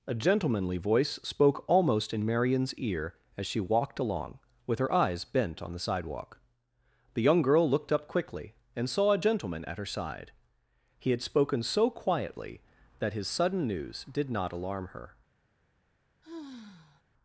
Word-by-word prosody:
A 125 - -2
gentlemanly 115 - +2
voice 110 - +2
spoke 140 -1 +3
almost 155 - +4
in 110 -1 -2
Marion's 125 +3 +1
ear 90 - -4 0.2
as 100 - -4
she 105 - -2
walked 115 +9 0
along, 125 +1 -3 0.3
with 115 -2 -1
her 130 0 0
eyes 90 - +2
bent 110 - -2
on 85 0 -8
the 85 0 -5
sidewalk. 85 -5 -5 0.7
The 115 - -1
young 155 +7 +6
girl 155 +4 +5
looked 145 +3 0
up 150 0 +1
quickly 160 - -4 0.2
and 120 +1 -2
saw 200 +5 +3
a 200 - +4
gentleman 195 - 0
at 85 - -8
her 100 - -6
side. - - -7 0.7
He 130 - -1
had 120 -1 +1
spoken 140 -1 +1
so 220 - +3
quietly 180 - -4 0.4
that 110 -2 -2
his 105 -4 -4
sudden 180 - +1
news 100 -5 -6
did 145 0 -3
not 95 -7 -2
alarm 95 +1 -6
her. - - -15
120 Hz, 155 wpm, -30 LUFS, 95-150 Hz, 0.7 s, young